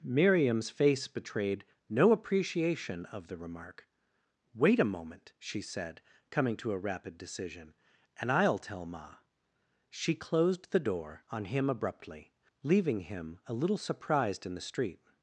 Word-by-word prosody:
Miriam's 130 - +4
face 140 -3 +4
betrayed 100 -2 -4 0.2
no 150 - +7
appreciation 170 - +1
of 100 -6 -12
the 95 - -9
remark. 85 +1 -13 0.6
"Wait - - +5
a - - +7
moment," 85 -5 -8
she - - -6
said, - - -8 0.3
coming 115 -4 +1
to 115 - -4
a 95 - -2
rapid - - -7
decision, 80 -3 -10 0.4
"and - - -1
I'll - - +5
tell 90 -2 -10
Ma." 80 -3 -13 0.7
She 165 - -1
closed 170 +3 +1
the 195 - +5
door 85 - -5
on 105 -3 -5
him 135 +1 0
abruptly, 90 - -5 0.3
leaving 150 - +3
him 90 -3 -11
a 120 - -7
little 175 - +1
surprised 135 - -1
in 90 - -7
the 90 - -9
street. - - -4
110 Hz, 145 wpm, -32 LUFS, -, 0.7 s, no